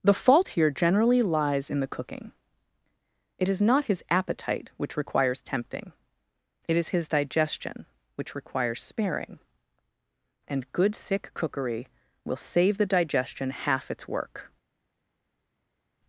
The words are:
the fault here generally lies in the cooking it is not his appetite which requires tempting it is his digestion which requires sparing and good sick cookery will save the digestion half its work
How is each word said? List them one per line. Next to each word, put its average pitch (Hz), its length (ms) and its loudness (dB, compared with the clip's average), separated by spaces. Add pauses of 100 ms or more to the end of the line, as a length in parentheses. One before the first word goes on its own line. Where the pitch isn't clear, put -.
the 196 120 6
fault 302 340 6
here 156 220 2
generally 214 500 4
lies 151 480 0
in 143 100 0
the 135 80 0
cooking - 440 -10 (1040)
it 180 100 0
is 190 140 0
not 247 240 4
his 190 240 0
appetite - 680 -2
which - 200 -4
requires 135 460 0
tempting - 500 -6 (720)
it 165 120 2
is 165 100 -2
his 175 220 -2
digestion 156 760 -2 (280)
which - 220 -8
requires 127 460 -4
sparing - 580 -4 (1080)
and 139 240 -4
good 202 220 2
sick - 400 -6
cookery 131 540 -4 (360)
will - 120 -2
save 190 420 2
the 208 80 2
digestion 147 640 0
half 131 400 -2
its - 180 -8
work - 440 -8 (1600)